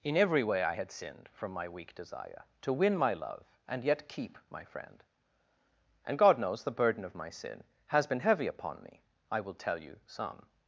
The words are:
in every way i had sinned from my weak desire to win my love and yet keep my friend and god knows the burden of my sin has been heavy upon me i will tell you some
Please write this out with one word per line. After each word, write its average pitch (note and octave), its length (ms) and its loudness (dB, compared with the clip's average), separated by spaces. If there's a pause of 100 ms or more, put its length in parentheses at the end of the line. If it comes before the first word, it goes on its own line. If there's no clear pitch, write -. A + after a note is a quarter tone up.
in D3 140 0
every E3+ 260 6
way G2+ 200 2
i E2+ 100 2
had F#2+ 220 -6
sinned - 400 -12
from G2+ 180 -6
my F2 160 -6
weak F2 260 -12
desire - 520 -12 (160)
to C3+ 120 -2
win F#3+ 240 2
my B2+ 180 2
love - 300 -8 (220)
and B2 160 -6
yet D3 240 0
keep - 320 -10 (100)
my D#2+ 140 -12
friend - 400 -14 (1000)
and C3+ 120 -2
god E3+ 220 8
knows G#2 240 -2
the B2 160 -6
burden A2+ 240 2
of F2+ 140 -10
my E2 120 -8
sin - 360 -12 (220)
has D3 200 2
been B2+ 140 -2
heavy E3+ 260 2
upon D2+ 340 -6
me - 200 -20 (280)
i A2 120 -2
will G2 140 -8
tell F2+ 220 -4
you D#2 200 -14 (100)
some - 380 -10 (220)